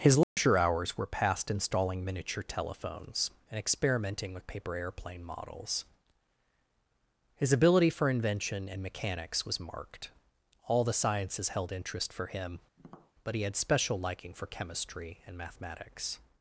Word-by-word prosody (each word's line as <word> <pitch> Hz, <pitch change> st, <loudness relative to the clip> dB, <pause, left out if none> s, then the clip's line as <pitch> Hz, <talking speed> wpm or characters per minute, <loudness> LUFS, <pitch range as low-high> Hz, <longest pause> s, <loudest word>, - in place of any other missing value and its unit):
His 145 Hz, -5 st, +10 dB
leisure 165 Hz, -, +6 dB
hours 85 Hz, 0 st, +2 dB
were -, -, -1 dB
passed -, -, 0 dB
installing 95 Hz, -2 st, 0 dB
miniature 95 Hz, -2 st, -4 dB
telephones, -, -, -3 dB, 0.2 s
and 110 Hz, -, -4 dB
experimenting 105 Hz, -5 st, +1 dB
with 90 Hz, -, -13 dB
paper 100 Hz, -4 st, -7 dB
airplane 90 Hz, 0 st, -8 dB
models. 85 Hz, -, -5 dB, 1.5 s
His 140 Hz, -1 st, +1 dB
ability 170 Hz, +5 st, +8 dB
for 150 Hz, -3 st, +2 dB
invention 105 Hz, -5 st, -1 dB
and 95 Hz, 0 st, -7 dB
mechanics 95 Hz, -3 st, -3 dB
was -, -, -1 dB
marked. -, -, -11 dB, 0.6 s
All 120 Hz, +1 st, +4 dB
the 120 Hz, -, +1 dB
sciences 100 Hz, -2 st, +1 dB
held 95 Hz, -2 st, -4 dB
interest 90 Hz, -1 st, -4 dB
for -, -, -5 dB
him, 90 Hz, -3 st, -7 dB, 0.6 s
but 115 Hz, -, -4 dB
he 110 Hz, -, 0 dB
had 100 Hz, 0 st, -3 dB
special -, -, +3 dB
liking 90 Hz, -1 st, -6 dB
for -, -, -9 dB
chemistry 85 Hz, -1 st, -6 dB
and 90 Hz, -, -14 dB
mathematics. 85 Hz, -1 st, -8 dB
95 Hz, 140 wpm, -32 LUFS, 90-110 Hz, 1.5 s, His